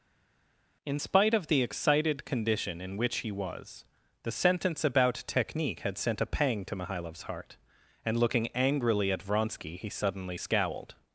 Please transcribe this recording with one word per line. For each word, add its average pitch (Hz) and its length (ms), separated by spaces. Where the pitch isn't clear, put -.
In 143 140
spite 208 360
of 190 140
the 135 160
excited 147 600
condition 107 560
in 95 160
which 117 200
he 110 140
was, 95 520
the 117 80
sentence 180 520
about 127 420
technique 127 540
had 101 180
sent 110 240
a 110 40
pang 117 400
to 101 100
Mihailov's 87 480
heart, - 340
and 117 120
looking 117 320
angrily 120 640
at 92 120
Vronsky 107 540
he 104 120
suddenly 92 480
scowled. 90 600